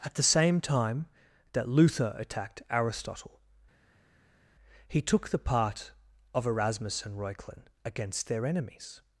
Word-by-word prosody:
At 150 - -9
the 145 - 0
same 170 +4 +7
time 135 -1 0 0.5
that - - -1
Luther 155 +5 +5
attacked - - -8
Aristotle, 115 -2 -3 1.5
he 150 - 0
took 215 - +2
the 185 - +1
part 115 - -1 0.4
of 125 -1 -1
Erasmus 110 -1 -1
and 100 -1 -10
Reuchlin 100 -1 -10 0.2
against 95 -3 -5
their 115 +1 -2
enemies. 160 - -5
120 Hz, 125 wpm, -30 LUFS, 110-150 Hz, 1.5 s, same